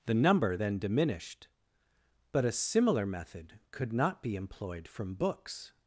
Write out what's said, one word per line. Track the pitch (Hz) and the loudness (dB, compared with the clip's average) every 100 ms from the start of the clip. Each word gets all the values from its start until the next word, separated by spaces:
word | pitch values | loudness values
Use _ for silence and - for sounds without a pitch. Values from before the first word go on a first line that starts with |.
The | - | 2
number | 113 160 196 110 | 4 6 4 2
then | 90 104 101 | 0 0 0
diminished. | 98 117 160 87 - - - _ _ _ _ _ _ _ _ | 0 2 0 -2 -10 -18 -20 _ _ _ _ _ _ _ _
But | 139 | 0
a | 120 | 0
similar | - - 220 240 135 98 | 0 2 4 4 4 0
method | 90 82 85 80 - _ | -4 -8 -14 -16 -20 _
could | - 123 | -6 -2
not | 113 160 - | 0 0 -2
be | 123 98 | -6 -4
employed | 95 - 98 87 82 | -6 -8 -8 -8 -10
from | - 95 | -8 -8
books. | 95 190 - - - - _ | -2 -2 -2 -12 -14 -16 _